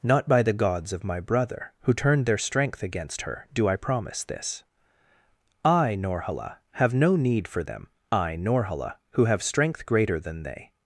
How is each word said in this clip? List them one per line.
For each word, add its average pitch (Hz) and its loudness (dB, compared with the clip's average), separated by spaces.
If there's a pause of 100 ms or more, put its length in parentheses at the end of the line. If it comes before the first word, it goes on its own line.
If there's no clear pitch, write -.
"Not 131 2
by 127 6
the 110 2
gods 92 -2
of 87 -8
my 90 -4
brother 120 -2
who 127 2
turned 143 2
their 113 2
strength - -2
against 90 -8
her - -10
do 110 2
I 95 2
promise - -4
this. - -8 (1000)
I, 151 4
Norhala, 90 -4 (160)
have 123 2
no 156 4
need 123 0
for 87 -4
them 53 -10 (240)
I, 85 0
Norhala, 90 -2 (160)
who 120 4
have 110 2
strength 156 0
greater 110 2
than 80 -10
they. - -12 (140)